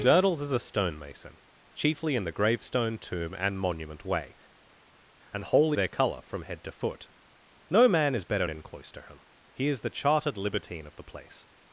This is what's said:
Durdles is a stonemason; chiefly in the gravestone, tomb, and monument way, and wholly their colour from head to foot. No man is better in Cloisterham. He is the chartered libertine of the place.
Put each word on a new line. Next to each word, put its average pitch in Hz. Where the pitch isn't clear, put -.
Durdles 160
is 143
a 127
stonemason; 78
chiefly 151
in 107
the 87
gravestone, 113
tomb, 85
and 95
monument 80
way, 85
and 101
wholly 151
their 101
colour 85
from -
head 85
to 80
foot. -
No 226
man 156
is 107
better 92
in 78
Cloisterham. -
He 135
is 139
the 117
chartered 143
libertine 95
of -
the -
place. -